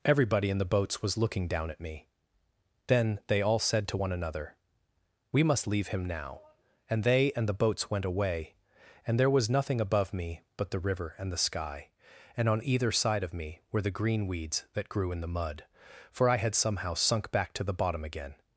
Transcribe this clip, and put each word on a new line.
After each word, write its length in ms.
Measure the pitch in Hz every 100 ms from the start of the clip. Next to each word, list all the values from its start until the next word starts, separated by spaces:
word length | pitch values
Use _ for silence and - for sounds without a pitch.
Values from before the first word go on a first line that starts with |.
Everybody 460 | - 143 113 104 98
in 80 | 98
the 80 |
boats 380 | 92 104 98 -
was 140 | 104 107
looking 300 | 110 98 87
down 220 | 85 80
at 100 | 78
me; 280 | 82 78 _ _ _ _ _ _ _ _ -
then 320 | 123 113 107 -
they 160 | 101
all 160 | 101 113
said 280 | - 110 101
to 100 | 98
one 180 | 95
another, 420 | 90 82 78 76 _ _ _ _ _ _ _ _
'We 100 | 135
must 240 | 160 131 -
leave 200 | 104 95
him 180 | 95 90
now,' 340 | 80 71 73 - _ _ _ _
and 140 | 113
they 300 | 110 127 135 123
and 140 | 110
the 100 | 98
boats 300 | 110 101 -
went 160 | 101 92
away; 500 | 90 98 82 80 _ _ _ - - -
and 140 | 117
there 100 | 135
was 200 | 139 107
nothing 320 | 135 - 123
above 320 | 101 104 95
me 260 | 95 85 80 _ -
but 140 | 101
the 80 | 98
river 380 | 98 92 82 -
and 140 | 95
the 120 | 87
sky, 460 | - 85 78 71 - _ - - - -
and 120 | 113
on 140 | 110
either 300 | 143 127 120
side 320 | - 113 107
of 100 | 90
me 280 | 87 78 85 _
were 100 | 110
the 80 | 101
green 380 | 92 110 110 95
weeds 380 | 87 78 - -
that 140 | - -
grew 220 | 107 92
in 100 | 87
the 60 | 82
mud, 380 | 85 82 76 - _ - - -
for 180 | - 123
I 60 | 120
had 180 | 113
somehow 400 | - 113 101 92
sunk 380 | 82 - 113 -
back 200 | 104 92
to 100 | -
the 100 | 98
bottom 300 | 90 92 80
again. 320 | 76 78 71 - _